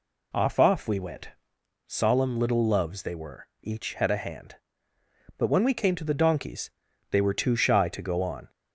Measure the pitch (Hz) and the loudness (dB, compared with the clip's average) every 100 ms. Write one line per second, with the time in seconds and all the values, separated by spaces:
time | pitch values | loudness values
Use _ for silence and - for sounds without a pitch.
0 | _ _ _ - 107 - 156 190 - 101 | _ _ _ -2 0 4 4 4 -2 -2
1 | 90 73 - - _ _ _ _ _ - | -4 -10 -14 -18 _ _ _ _ _ 0
2 | 110 127 131 120 120 120 113 101 82 95 | 2 4 2 0 2 2 4 2 2 -4
3 | - 85 78 64 - _ 107 110 - - | -8 -6 -8 -12 -20 _ -8 -6 -8 -2
4 | 95 104 - 71 50 - _ _ _ _ | 0 0 -4 -10 -16 -20 _ _ _ _
5 | _ _ - - 113 147 240 254 190 180 | _ _ -20 -2 2 2 2 2 0 0
6 | 151 143 165 156 - - - _ _ _ | -2 2 2 2 -4 -10 -12 _ _ _
7 | _ 101 101 98 123 117 - 110 90 - | _ 2 2 0 0 0 2 2 2 -2
8 | 87 87 92 67 - _ _ | -4 -2 -2 -6 -14 _ _